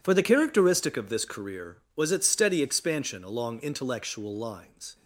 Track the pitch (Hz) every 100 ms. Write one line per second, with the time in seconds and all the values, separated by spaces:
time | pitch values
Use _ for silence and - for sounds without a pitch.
0 | - 185 185 262 311 214 180 175 156 127
1 | 107 113 - - 98 95 87 90 _ -
2 | 156 185 - - 208 175 135 - 165 151
3 | 131 95 92 113 117 113 147 147 131 117
4 | - - 104 104 113 95 - _ - -